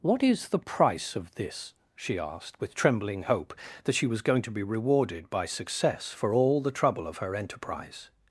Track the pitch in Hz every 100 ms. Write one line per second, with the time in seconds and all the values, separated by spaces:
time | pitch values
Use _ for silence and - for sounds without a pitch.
0 | 165 262 269 220 - 196 - - 147 85
1 | - 107 85 - 101 - - _ _ -
2 | - 95 78 82 - - 104 - 151 113
3 | 101 98 90 110 76 - - - - -
4 | 131 110 - 127 113 104 98 113 123 139
5 | 123 85 - 98 87 - 90 - 160 -
6 | - - 107 117 131 143 139 131 139 92
7 | 80 82 95 98 101 - - 76 76 -
8 | - _ _